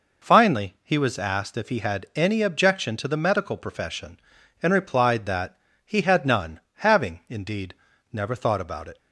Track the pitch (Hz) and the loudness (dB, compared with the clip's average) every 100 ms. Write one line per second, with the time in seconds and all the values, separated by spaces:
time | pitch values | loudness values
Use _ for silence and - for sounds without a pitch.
0 | _ _ - 190 226 113 98 _ _ 151 | _ _ 6 6 6 2 -4 _ _ 0
1 | 135 - 101 98 98 - - 120 107 98 | 0 -2 -4 -4 -4 -10 -6 -4 -2 -4
2 | - - 180 220 208 156 190 190 - 113 | -6 -2 0 0 -2 2 2 2 -6 -6
3 | 139 151 165 202 - 110 110 - 85 - | -4 -2 0 -2 -4 -8 -8 -8 -10 -10
4 | - 90 _ _ _ _ 170 190 190 127 | -14 -20 _ _ _ _ 0 0 2 2
5 | 123 117 101 92 92 _ _ _ _ 208 | 2 2 -2 -4 -6 _ _ _ _ 0
6 | 185 180 139 113 82 80 _ _ 208 214 | 2 2 4 0 0 -12 _ _ 4 4
7 | 101 82 _ 113 98 104 92 - _ _ | 2 -8 _ -10 -6 -6 -8 -14 _ _
8 | _ 107 101 123 120 101 85 76 80 - | _ -6 -4 -2 0 -2 -4 -10 -12 -18
9 | _ | _